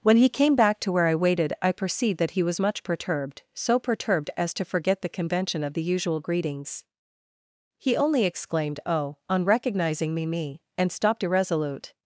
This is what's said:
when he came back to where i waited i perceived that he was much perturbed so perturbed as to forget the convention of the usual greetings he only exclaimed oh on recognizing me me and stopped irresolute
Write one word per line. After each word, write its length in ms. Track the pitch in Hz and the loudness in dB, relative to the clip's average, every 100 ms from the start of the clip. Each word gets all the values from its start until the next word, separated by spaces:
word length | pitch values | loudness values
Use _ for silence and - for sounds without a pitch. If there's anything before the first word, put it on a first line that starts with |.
when 140 | 208 226 | 6 6
he 120 | 254 | 6
came 260 | - 294 | 4 4
back 240 | 262 214 214 | 6 4 2
to 120 | - | -2
where 140 | 180 | 2
i 80 | 170 | 2
waited 400 | 160 180 175 151 - | 4 2 2 0 0
i 100 | 185 | -2
perceived 500 | - 190 - 233 175 | 0 -4 0 0 0
that 120 | 165 | -2
he 120 | 190 | 0
was 180 | 170 175 | -2 0
much 240 | 196 - | -2 -2
perturbed 580 | - 170 - 151 139 - _ | -6 -6 -2 -4 -4 -10 _
so 240 | - - 247 | -8 0 0
perturbed 500 | - 226 - 175 147 - | 0 -4 0 0 -2 -4
as 160 | 170 | -4
to 120 | - | -4
forget 360 | 185 180 175 196 | -4 -2 0 -2
the 160 | 175 - | -4 -4
convention 460 | 170 180 185 160 | -2 -2 -2 -4
of 100 | 147 | -4
the 80 | 147 | -4
usual 380 | 165 180 180 160 | -2 -2 -2 -4
greetings 640 | 156 175 160 143 143 - _ _ _ _ _ _ _ _ _ _ | -2 -2 -2 -6 -8 -10 _ _ _ _ _ _ _ _ _ _
he 180 | 269 233 | -2 0
only 260 | 302 294 | 2 2
exclaimed 560 | 190 - - 160 151 147 | 0 -2 -4 -2 -2 -4
oh 320 | - 165 143 147 - | -4 -2 -2 -8 -2
on 160 | 185 | 0
recognizing 720 | 180 233 254 196 165 156 156 | 2 2 0 -2 -2 -2 -2
me 140 | 165 160 | -2 -2
me 340 | 165 151 139 _ - | -4 -6 -10 _ -2
and 140 | 185 | -2
stopped 320 | - 214 226 | 0 0 0
irresolute 680 | 175 185 185 160 151 139 - _ _ | 0 0 2 0 -2 -6 -12 _ _